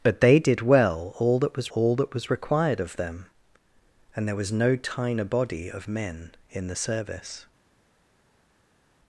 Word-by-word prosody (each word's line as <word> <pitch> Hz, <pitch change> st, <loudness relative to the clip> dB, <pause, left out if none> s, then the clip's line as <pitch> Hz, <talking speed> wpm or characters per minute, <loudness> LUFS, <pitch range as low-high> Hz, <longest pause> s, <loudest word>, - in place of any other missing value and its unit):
But 120 Hz, -, +3 dB
they 130 Hz, +4 st, +9 dB
did 130 Hz, -8 st, +2 dB
well 115 Hz, -9 st, +4 dB
all 120 Hz, +1 st, +3 dB
that 145 Hz, -, -1 dB
was 125 Hz, -3 st, -6 dB
all 115 Hz, +1 st, +3 dB
that 140 Hz, -, -2 dB
was 120 Hz, 0 st, -6 dB
required 150 Hz, -, 0 dB
of 90 Hz, -2 st, -7 dB
them, 90 Hz, +1 st, -8 dB, 0.9 s
and 110 Hz, -1 st, -3 dB
there 105 Hz, -1 st, -3 dB
was 100 Hz, -1 st, -4 dB
no 115 Hz, +4 st, +2 dB
tiner 120 Hz, -4 st, -4 dB
body 105 Hz, -7 st, -3 dB
of 100 Hz, -2 st, -12 dB
men 90 Hz, -6 st, -8 dB, 0.2 s
in 95 Hz, -1 st, -8 dB
the 90 Hz, 0 st, -8 dB
service. 110 Hz, 0 st, -6 dB
115 Hz, 160 wpm, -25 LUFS, 95-125 Hz, 0.9 s, they